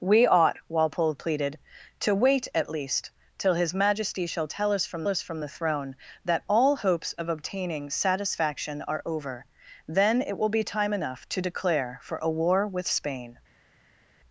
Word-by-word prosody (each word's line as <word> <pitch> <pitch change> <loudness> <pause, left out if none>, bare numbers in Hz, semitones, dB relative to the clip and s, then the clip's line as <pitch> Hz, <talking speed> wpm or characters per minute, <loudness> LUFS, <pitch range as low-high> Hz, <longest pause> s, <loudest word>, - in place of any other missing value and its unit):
We 215 +6 +7
ought," 170 -8 +6
Walpole 160 0 +1
pleaded," 150 -1 -3 0.4
to 205 - +2
wait, 260 +5 +4
at 160 - 0
least, 140 -4 -2 0.3
till 190 -2 +3
his 175 +1 0
Majesty 200 -2 +1
shall 165 -2 -3
tell 205 +6 -1
us 200 -3 +2
from 165 -2 -6
us 195 -2 +1
from 165 -4 -6
the 150 - -5
throne 145 -4 -3 0.3
that 170 -1 +1
all 260 +7 +5
hopes 185 -8 0
of 170 0 -4
obtaining 160 -2 -4
satisfaction 160 -5 0
are 155 -1 -3
over. 140 -6 -5 0.4
Then 205 +8 +4
it 200 -7 -3
will 215 0 +1
be 220 0 +2
time 210 -1 -1
enough 155 -10 -4
to 185 -1 -1
declare 145 -9 -1
for - - -6
a 160 - -1
war 175 +5 +2
with 180 -3 -5
Spain." 125 -4 -2
170 Hz, 170 wpm, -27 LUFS, 155-200 Hz, 0.4 s, We